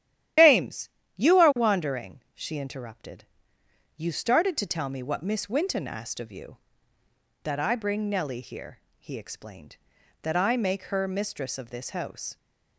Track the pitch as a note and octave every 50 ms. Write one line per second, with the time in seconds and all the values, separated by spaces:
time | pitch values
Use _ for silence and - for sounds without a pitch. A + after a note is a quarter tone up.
0 | _ _ _ _ _ _ _ - E4 D#4 B3+ F#3+ C3+ - - - - - _ _
1 | _ _ _ - G#3 D#4 F#4 F#4 E4+ D4+ C#4 A#3+ A#3 A3 G3+ F#3+ D#3 C#3+ C3 B2
2 | A2+ F#2 - - _ _ _ - - - D#3 D3 C#3 C3 - C3+ A#2+ A#2 A2+ _
3 | - - F2+ A2 - _ _ _ _ _ _ _ _ _ _ _ _ _ _ -
4 | D#3 E3+ D#3 - - - A#3+ D4+ F#4 G4+ D#4 - G3+ - - E3+ D3 C3+ C3+ C3
5 | B2 C3+ C#3 - - F#3+ A3 G#3 - - G#3 C#4+ F4+ F#4 - G#3 C#3 A#2 - A2
6 | A2+ - - - A#2 A2+ A2 E2+ C#2+ - - _ _ _ _ _ _ _ _ _
7 | _ _ _ _ _ _ _ _ _ D#3+ C#3+ C#3 D3 F#3 A#3+ A3+ G#3 G#3 G3+ G#3+
8 | G#3+ G#3 G3+ F#3+ D#3+ C#3 B2+ A#2+ B2+ - A#2+ E2 C2+ D2+ A#2+ _ _ _ _ _
9 | _ - C#3 A2+ G#2 - - - - G#2+ G2 F2+ D2+ D2+ - _ _ _ _ _
10 | _ _ _ _ - D#3+ D#3+ F3 F#3+ A3 B3 B3 G#3+ F#3 G3 F#3+ - - G3+ F#3+
11 | F#3+ F#3+ F#3 G3 G#3 - - - C3+ - - - A#2+ A#2 - A#2+ - - - F#3
12 | D3+ - - - - - - _ _ _ _ _ _ _ _